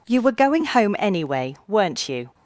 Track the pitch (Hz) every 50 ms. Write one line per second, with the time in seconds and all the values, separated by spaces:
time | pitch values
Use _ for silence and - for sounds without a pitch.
0 | _ - 240 254 226 269 226 - 269 277 302 330 311 277 - 247 220 202 202 -
1 | 208 208 185 170 156 135 139 131 131 131 139 - _ - 202 214 196 170 123 -
2 | - - 135 123 123 123 _ _ _